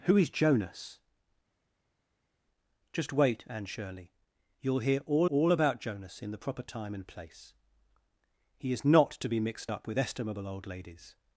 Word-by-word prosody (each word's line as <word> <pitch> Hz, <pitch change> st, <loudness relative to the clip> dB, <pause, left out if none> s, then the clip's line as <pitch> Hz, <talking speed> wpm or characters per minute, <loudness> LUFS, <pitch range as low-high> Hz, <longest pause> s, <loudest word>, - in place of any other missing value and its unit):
"Who 185 Hz, +3 st, +6 dB
is 185 Hz, -5 st, +5 dB
Jonas? 135 Hz, -, +1 dB, 1.9 s
Just 155 Hz, -4 st, -3 dB
wait, 135 Hz, -5 st, +3 dB
Anne 105 Hz, -2 st, -7 dB
Shirley. 95 Hz, -3 st, -10 dB, 0.5 s
You'll 130 Hz, 0 st, 0 dB
hear 135 Hz, +1 st, +1 dB
all 155 Hz, +4 st, +3 dB
all 160 Hz, +2 st, +4 dB
about 150 Hz, -8 st, +3 dB
Jonas 100 Hz, -5 st, -9 dB
in 105 Hz, -, -7 dB
the 105 Hz, -, -8 dB
proper 130 Hz, +4 st, -6 dB
time 110 Hz, -4 st, -9 dB
and 95 Hz, -2 st, -10 dB
place. 85 Hz, -2 st, -16 dB, 1.1 s
He 130 Hz, -, -4 dB
is 125 Hz, -, -3 dB
not 150 Hz, 0 st, +8 dB
to 130 Hz, -, -6 dB
be 115 Hz, -1 st, 0 dB
mixed 110 Hz, 0 st, -4 dB
up 105 Hz, -, -6 dB
with 110 Hz, -, -6 dB
estimable 110 Hz, -6 st, -3 dB
old 95 Hz, 0 st, -9 dB
ladies. 90 Hz, -2 st, -13 dB
115 Hz, 160 wpm, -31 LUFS, 100-140 Hz, 1.9 s, not